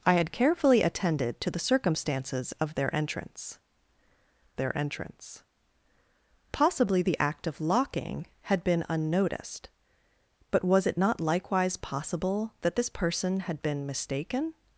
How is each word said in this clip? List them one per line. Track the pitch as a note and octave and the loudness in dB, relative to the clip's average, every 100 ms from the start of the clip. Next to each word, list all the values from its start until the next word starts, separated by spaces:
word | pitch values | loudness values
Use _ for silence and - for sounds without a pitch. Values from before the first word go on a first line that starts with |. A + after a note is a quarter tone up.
I | - | 6
had | F3+ E3 | 4 2
carefully | - C4 F4 C#4 A#3+ | 2 2 4 6 6
attended | E3+ - F3 D3+ A#2+ - | 4 2 0 2 -2 -2
to | - | -4
the | E3 | -4
circumstances | - C4 F#3+ D#3 - C#3 C3 C3 B2+ | 0 2 2 0 0 -4 -2 -6 -6
of | - D3+ | -4 -2
their | D#3+ C#3 | 0 0
entrance | D3+ D3+ - - - - - _ _ _ _ _ _ _ _ _ - | 0 -2 -6 -8 -14 -16 -16 _ _ _ _ _ _ _ _ _ -4
their | C3+ - | -2 -2
entrance. | D3 - - - - - _ _ _ _ _ _ _ _ _ _ _ | -4 -4 -10 -12 -18 -20 _ _ _ _ _ _ _ _ _ _ _
Possibly | - D4+ - G3+ F#3 | 0 0 2 2 2
the | F3+ D3 | 0 0
act | C#3+ - - | -2 -2 -8
of | - | -4
locking | D#3+ G#3 C4+ - - C#3+ E3+ _ | 0 0 0 -6 -6 -8 -10 _
had | - F#3+ | -2 0
been | F3+ E3+ - | 2 0 0
unnoticed; | D#3+ D#3 F3 F#3+ - - - - _ _ _ _ _ _ _ _ | -2 0 0 0 -4 -10 -16 -18 _ _ _ _ _ _ _ _
but | F#3 | 0
was | F3+ F#3+ | 4 4
it | F3+ - | 4 2
not | F#3+ - | 0 2
likewise | D#3+ F3 - F#3+ F#3 - | 0 0 0 0 0 -2
possible | - C#3 - E3 F#3 G3+ A3 _ | -6 -6 -4 -2 -2 -2 -4 _
that | F3 | -2
this | A#3+ A#3+ | 0 -4
person | - E3+ - F#3 F#3+ | -2 -2 0 -2 -2
had | F3+ D3+ | -2 -2
been | D3+ C#3+ C#3 | -2 -2 -4
mistaken? | C#3 - C#3 D#3 B3+ D#4+ - _ | -6 -4 -6 -4 -4 -4 -8 _